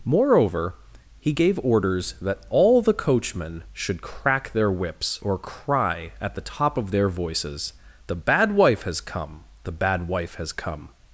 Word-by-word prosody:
Moreover, - - +3 0.4
he 150 - 0
gave 175 +5 +3
orders 95 -7 +1
that 95 +1 -4
all 240 +5 +7
the 220 -1 +4
coachmen 90 - -2
should - - -4
crack 135 -1 -1
their 110 -2 +2
whips 90 -4 -2
or - - -1
cry - - -2
at - - -6
the - - -7
top 145 -1 -2
of 100 -7 -3
their 100 -1 +2
voices: 80 -5 -4 0.3
"The 85 - -4
Bad 205 - +3
Wife 195 - +5
has 90 -4 -3
come! 75 +2 -9 0.2
the 90 - -8
Bad 90 +1 -1
Wife 90 -2 -4
has 80 -2 -5
come!" - - -9
95 Hz, 160 wpm, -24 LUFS, 85-135 Hz, 0.4 s, all